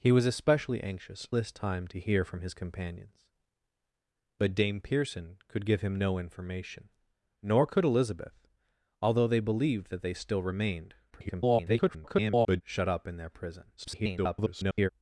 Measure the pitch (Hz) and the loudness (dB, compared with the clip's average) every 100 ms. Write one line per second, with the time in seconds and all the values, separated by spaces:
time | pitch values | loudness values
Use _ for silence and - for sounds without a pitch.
0 | 123 123 123 - - 151 - 113 98 92 | 6 6 4 0 2 2 2 -6 -6 -8
1 | - 98 - 120 107 - 101 92 90 95 | -12 -16 -2 -2 -2 -6 -4 -4 -6 -8
2 | 110 101 90 90 87 - 90 95 90 87 | 2 2 2 -4 -8 -8 -10 -8 -8 -10
3 | 98 _ _ _ _ _ _ _ _ _ | -16 _ _ _ _ _ _ _ _ _
4 | _ _ _ _ 101 95 104 101 - 139 | _ _ _ _ 0 2 0 -2 -4 -2
5 | 143 92 85 92 _ 110 101 104 101 98 | -2 -8 -14 -18 _ -6 0 0 0 0
6 | 98 92 87 - 90 92 - - - _ | 0 0 -6 -10 -10 -10 -10 -16 -20 _
7 | _ _ _ _ 101 110 151 - 170 120 | _ _ _ _ 2 4 6 4 4 4
8 | 120 85 - _ _ _ _ _ _ _ | 2 -4 -10 _ _ _ _ _ _ _
9 | 107 117 120 117 107 110 151 113 92 92 | 2 4 4 2 2 2 2 0 -4 -6
10 | 92 90 - 101 92 95 107 85 85 - | -6 -6 -2 -2 0 0 -2 -2 -10 -20
11 | _ - - 90 240 - - 117 185 82 | _ -12 -8 -2 2 2 2 2 2 -2
12 | 80 101 107 120 110 90 - - 92 87 | -2 0 2 4 4 2 0 -2 0 -2
13 | - 85 82 - 85 87 - - - - | -6 -10 -12 -10 -10 -10 -20 -18 -14 -4
14 | 101 92 90 87 104 90 95 101 95 _ | -4 0 -2 0 -4 -2 -2 0 0 _